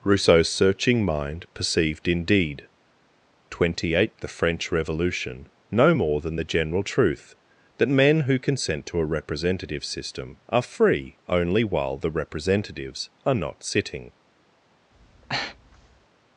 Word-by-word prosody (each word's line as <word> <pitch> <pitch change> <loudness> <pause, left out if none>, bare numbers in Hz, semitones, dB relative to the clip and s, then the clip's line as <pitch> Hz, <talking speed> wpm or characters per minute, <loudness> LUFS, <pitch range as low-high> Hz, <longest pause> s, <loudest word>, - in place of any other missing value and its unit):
Rousseau's 100 -4 +6
searching 100 +4 +3
mind 75 0 -4
perceived 80 0 0
indeed 85 -4 +1 0.8
twenty 85 0 -1
eight 85 - +2
THE - - -7
FRENCH 85 0 -2
REVOLUTION 80 -5 -3 0.2
no - - +6
more 75 -1 +1
than 80 +1 -6
the 80 - -3
general 85 +4 0
truth - - 0 0.4
that - - +3
men 140 +3 +6
who 135 -2 +2
consent 135 +1 -2
to 85 - -4
a 80 - +1
representative 80 +1 -3
system 65 - -8
are - - +4
free 65 -2 +1
only 90 +6 +2
while 70 -10 -2
the 70 - -4
representatives 80 -6 -3 0.2
are - - +3
not - - -5
sitting. - - -3
85 Hz, 120 wpm, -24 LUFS, 75-95 Hz, 0.8 s, Rousseau's